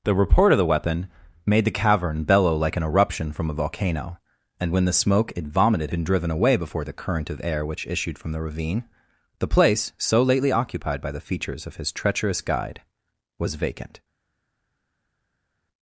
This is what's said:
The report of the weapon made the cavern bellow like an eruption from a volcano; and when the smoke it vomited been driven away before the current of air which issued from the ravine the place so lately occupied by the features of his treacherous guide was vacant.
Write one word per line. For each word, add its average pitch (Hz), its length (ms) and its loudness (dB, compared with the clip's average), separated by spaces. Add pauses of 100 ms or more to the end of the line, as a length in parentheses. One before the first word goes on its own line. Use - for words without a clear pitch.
The 101 120 0
report 135 360 6
of 139 60 6
the 92 80 4
weapon 82 440 0 (360)
made 107 180 4
the 101 80 0
cavern 87 520 0
bellow 92 320 4
like 78 200 0
an 85 60 0
eruption 80 500 0
from 78 200 -4
a 73 40 -6
volcano; 78 640 -4 (420)
and 87 120 -2
when 92 140 2
the 90 80 2
smoke 101 420 2
it 80 100 -4
vomited 82 460 2
been 85 120 -2
driven 82 280 0
away 107 260 2
before 82 280 -4
the 73 80 -10
current 82 360 -4
of 82 140 -6
air 76 240 -2
which 78 180 -6
issued 85 320 -6
from 80 140 -8
the 80 100 -4
ravine 80 440 -4 (520)
the 95 100 -2
place 127 520 2
so 120 240 2
lately 131 280 2
occupied 80 520 -4
by 73 80 -4
the 73 100 -8
features - 460 -6
of 80 80 -12
his 76 160 -8
treacherous 101 500 -2
guide 58 400 -4 (560)
was 85 160 -2
vacant. - 460 -6 (1800)